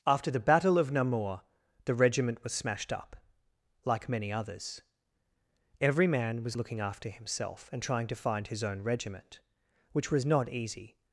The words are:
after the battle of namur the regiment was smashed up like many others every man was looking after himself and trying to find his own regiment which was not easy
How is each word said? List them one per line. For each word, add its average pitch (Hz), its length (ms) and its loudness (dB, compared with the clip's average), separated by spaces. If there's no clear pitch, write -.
after 143 240 2
the 127 80 0
battle 170 400 6
of 139 120 2
namur 120 500 0
the 131 80 2
regiment 120 500 2
was 120 100 -6
smashed - 380 -4
up - 260 -8
like 117 240 0
many 107 240 -4
others 104 480 -8
every 143 280 4
man 117 360 0
was 117 140 -4
looking 117 240 -4
after 101 300 -4
himself - 640 -8
and 123 100 -6
trying 117 240 -2
to 117 80 -4
find 104 320 -2
his 110 160 -6
own 98 200 -4
regiment 110 580 -6
which - 180 -2
was 135 160 2
not 143 240 4
easy 113 500 -8